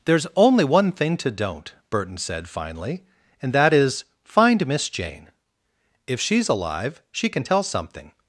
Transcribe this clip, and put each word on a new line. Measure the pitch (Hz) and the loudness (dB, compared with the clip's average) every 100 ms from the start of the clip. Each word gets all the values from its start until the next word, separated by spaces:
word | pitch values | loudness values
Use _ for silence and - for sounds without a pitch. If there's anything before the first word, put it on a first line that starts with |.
"There's | - 165 156 | 2 0 2
only | - 233 247 | 4 6 6
one | 143 170 196 | 4 4 2
thing | - 151 170 | -2 -2 0
to | 135 | -4
don't," | 104 101 80 - _ _ | -4 -4 -6 -14 _ _
Burton | 107 92 92 | -4 -4 -10
said | - 85 85 | -8 -8 -8
finally, | - 80 82 98 185 _ _ _ _ | -10 -10 -8 -8 -10 _ _ _ _
"and | 131 | -2
that | 139 156 | 2 4
is, | 151 139 - - _ | 4 2 -2 -12 _
find | _ - 233 226 | _ 4 4 4
Miss | 139 147 - | 0 -4 -4
Jane. | - 85 71 76 _ _ _ _ _ _ _ - | -8 -10 -10 -20 _ _ _ _ _ _ _ -8
If | 123 | -6
she's | - 220 226 | 0 0 0
alive, | 110 82 78 117 165 _ | -2 -2 -4 -6 -10 _
she | - 226 | -6 -4
can | 156 | -4
tell | 127 196 | -2 -2
something. | 190 98 82 - 71 _ | -2 -6 -8 -16 -20 _